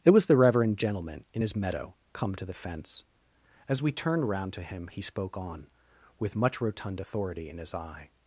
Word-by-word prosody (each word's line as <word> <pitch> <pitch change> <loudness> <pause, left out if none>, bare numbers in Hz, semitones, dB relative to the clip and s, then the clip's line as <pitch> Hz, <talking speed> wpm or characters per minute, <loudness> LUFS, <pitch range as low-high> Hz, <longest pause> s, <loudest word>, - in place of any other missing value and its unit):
It - - +10
was 200 +1 +10
the 160 - +8
reverend 120 -4 +7
gentleman 90 -9 -3
in 115 - -2
his 110 -1 +4
meadow, 95 -3 -3 0.2
come 95 - -3
to 95 - -8
the 95 - -8
fence. 85 -4 -4 0.6
As 135 +1 +3
we 150 - +3
turned 165 -3 0
round 95 -1 -3
to 90 - -8
him 85 +1 -10
he 95 +2 -10
spoke 100 -1 -1
on, 80 -6 -9 0.5
with 105 -1 -3
much 125 +3 +2
rotund 100 -4 -4
authority 95 -5 -5
in 85 - -13
his 85 +1 -6
eye. 80 -4 -10
95 Hz, 205 wpm, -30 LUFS, 90-115 Hz, 0.6 s, It